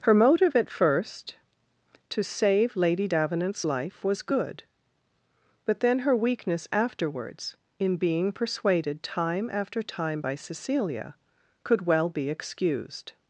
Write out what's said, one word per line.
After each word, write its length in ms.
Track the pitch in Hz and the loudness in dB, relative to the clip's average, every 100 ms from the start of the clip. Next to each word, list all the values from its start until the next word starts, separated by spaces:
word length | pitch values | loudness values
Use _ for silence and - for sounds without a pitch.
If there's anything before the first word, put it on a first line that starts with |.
Her 120 | - | 6
motive 420 | 214 240 320 359 | 6 8 6 4
at 140 | 254 170 | 2 -2
first, 680 | - 165 143 226 - - - _ _ _ _ _ _ _ | 2 2 2 -2 -12 -16 -18 _ _ _ _ _ _ _
to 140 | - | -6
save 520 | 196 - 208 196 233 | -4 0 4 4 2
Lady 320 | 190 175 175 196 | 2 2 2 0
Davenant's 600 | 165 156 170 180 202 | 0 0 0 -2 -2
life, 400 | 160 131 151 - | -2 -2 -4 -4
was 180 | 196 202 | -4 -4
good; 420 | - 269 139 151 _ _ _ _ _ _ _ _ _ _ - | -2 -2 -2 -8 _ _ _ _ _ _ _ _ _ _ -4
but 140 | 208 | 0
then 200 | 240 254 | 2 2
her 160 | 262 240 | 2 2
weakness 520 | 240 247 - 170 - | 2 0 -2 -4 -2
afterwards, 840 | 208 240 - 160 143 117 - - - _ _ | -2 -2 -2 -4 -4 -10 -10 -14 -14 _ _
in 160 | 190 180 | -2 0
being 360 | 175 165 190 | 0 2 -2
persuaded 680 | 196 233 - 208 180 151 151 | -2 -6 -2 0 2 0 -6
time 480 | - - 165 175 226 | -8 -4 -2 -2 -4
after 320 | 208 202 226 | -6 -4 -6
time 400 | 220 - 160 156 | -8 -6 -4 -2
by 160 | 143 143 | -4 -6
Cecilia, 760 | - 165 - 277 190 117 143 - _ _ _ _ | -10 -10 -2 -2 -2 -4 -8 -14 _ _ _ _
could 220 | - 226 175 | 0 2 4
well 240 | 160 170 | 2 2
be 200 | 165 139 | -2 -4
excused. 840 | 160 - - 180 131 - - - _ | -4 -10 -2 0 0 -6 -14 -18 _